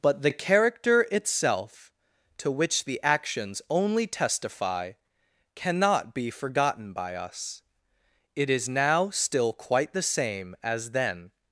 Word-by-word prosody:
But 145 -1 +3
the 145 +1 +4
character 235 - +4
itself, 210 +1 0 0.5
to 145 - -2
which 160 +4 +1
the 130 - -5
actions 145 -9 0
only 210 +7 +1
testify, 90 - -2 0.6
cannot 180 - +1
be 120 -2 -4
forgotten 130 -6 -1
by 90 -1 -7
us; 90 0 -8 0.7
it 140 -1 -1
is 130 -2 +1
now 150 +8 +3
still 115 - +1
quite 130 +10 -1
the 190 - -1
same 95 - -1
as 115 0 -4
then. 95 -8 -2
140 Hz, 125 wpm, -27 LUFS, 115-180 Hz, 0.7 s, the